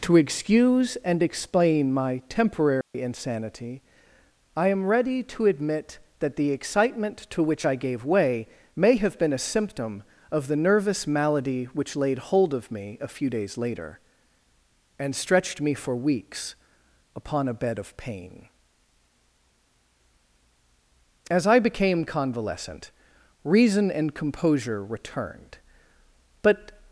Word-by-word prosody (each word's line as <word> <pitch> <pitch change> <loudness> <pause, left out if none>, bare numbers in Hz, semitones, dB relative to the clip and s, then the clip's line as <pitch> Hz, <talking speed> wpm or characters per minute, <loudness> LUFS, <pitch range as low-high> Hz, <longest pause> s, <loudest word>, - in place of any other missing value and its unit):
To 170 - +4
excuse 245 - +4
and 175 -1 0
explain 160 -4 +2
my 130 -1 -1
temporary 150 - 0
insanity, 120 0 -7 0.7
I 180 +4 +3
am 195 -1 0
ready 250 +4 +2
to 225 -1 -4
admit 155 -6 0 0.2
that 150 -6 -3
the 145 -2 +1
excitement 210 - -1
to 170 - 0
which 155 -1 0
I 135 - +3
gave 125 -2 -5
way 130 - +2 0.3
may 210 +10 +6
have 205 -5 -2
been 165 -4 +2
a 130 - -2
symptom 125 - -3 0.3
of 155 -3 -2
the 150 - 0
nervous 200 +4 +2
malady 145 -4 0
which 145 +1 -5
laid 135 -2 0
hold 190 +2 +2
of 125 -6 -5
me 105 0 -10
a 140 - -7
few 135 +4 -4
days 110 -4 -6
later, 90 -11 -7 1.0
and 140 -1 -4
stretched 185 -3 +1
me 145 0 0
for 130 -2 -5
weeks 130 -3 -3 0.6
upon 140 -3 -3
a 120 - -3
bed 115 0 -4
of 100 - -11
pain. 95 -8 -13 2.8
"As 180 +2 +2
I 225 +4 +9
became 195 -8 +2
convalescent, 130 -9 -5 0.5
reason 205 +3 +5
and 155 -2 -2
composure 140 - -1
returned. 110 +1 -10 0.9
But 210 0 +3
150 Hz, 125 wpm, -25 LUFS, 125-190 Hz, 2.8 s, I